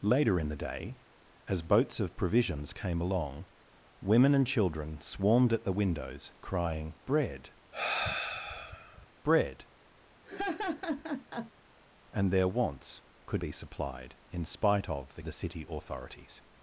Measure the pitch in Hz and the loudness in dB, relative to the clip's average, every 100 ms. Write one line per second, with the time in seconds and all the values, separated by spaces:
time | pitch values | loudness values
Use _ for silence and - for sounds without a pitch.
0 | 101 131 127 90 76 73 69 65 95 127 | 4 4 4 2 0 -4 -6 -6 -8 -12
1 | - - - - - 95 80 107 113 - | -20 -20 -20 -18 -4 -4 4 4 4 -2
2 | 95 - 90 110 - 73 73 - 95 85 | -4 0 2 2 2 -2 -6 -4 -2 0
3 | 90 95 73 71 - - - - - - | 0 0 -2 -6 -12 -18 -20 -20 -20 -8
4 | 92 113 135 143 127 - 92 78 76 78 | 4 6 8 6 4 2 2 0 -6 -8
5 | - - 98 120 123 113 - 92 98 78 | -10 0 4 6 6 4 0 2 2 0
6 | 65 71 - - - 92 85 80 78 - | -4 -8 -14 -14 -4 0 0 -2 -6 -8
7 | - 151 110 67 - - - - - - | -2 0 0 -6 -14 -20 -16 -6 -4 -2
8 | - - - - - - - - - - | -2 -4 -6 -8 -10 -12 -14 -16 -20 -20
9 | - - 147 160 76 65 - - - - | -20 -4 4 4 4 -4 -18 -20 -20 -20
10 | - - - 392 392 - 392 - 339 285 | -20 -20 -14 -6 -4 -2 -4 -4 -4 -6
11 | 320 285 - - 226 - - - - - | -4 -8 -6 -10 -10 -16 -20 -20 -20 -20
12 | - 113 98 92 92 107 101 69 - - | -6 0 2 4 2 2 -2 -2 -10 -12
13 | - - - 95 80 - 71 - 71 64 | -14 -20 -4 -4 -2 -6 -8 -6 -6 -6
14 | 64 - - 87 82 - 104 101 92 71 | -14 -18 -8 -4 -4 2 2 2 0 -4
15 | 67 - 78 - 85 82 76 78 - 65 | -6 -8 -8 -4 -4 -6 -6 -6 -6 -8
16 | 62 - - - - - | -8 -14 -16 -18 -20 -20